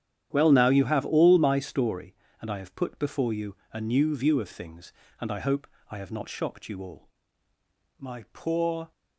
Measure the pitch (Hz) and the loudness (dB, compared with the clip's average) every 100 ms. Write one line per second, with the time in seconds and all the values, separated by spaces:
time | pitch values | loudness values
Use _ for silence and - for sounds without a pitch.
0 | _ _ _ 139 156 135 123 139 127 147 | _ _ _ 2 6 8 6 4 2 0
1 | - 156 175 175 143 139 135 - 120 90 | 2 4 6 6 4 0 -2 -2 -2 -4
2 | 82 _ _ _ 113 101 92 - 175 - | -10 _ _ _ -8 -8 -10 -6 -6 -4
3 | 143 - 120 107 104 - _ 110 110 127 | -6 -2 -2 -2 -6 -10 _ -8 -2 0
4 | 156 139 139 143 104 - 85 82 - _ | 0 0 0 0 -2 -10 -12 -14 -20 _
5 | _ _ 117 104 139 139 - _ _ 104 | _ _ -8 -4 -2 -4 -6 _ _ -12
6 | 92 110 - - 160 - - 95 92 80 | -8 -10 -10 -6 -8 -8 -12 -12 -12 -14
7 | _ _ _ _ _ _ _ _ _ _ | _ _ _ _ _ _ _ _ _ _
8 | 135 123 110 - 170 165 170 165 165 _ | -12 -12 -14 -8 -2 0 0 -4 -10 _
9 | _ | _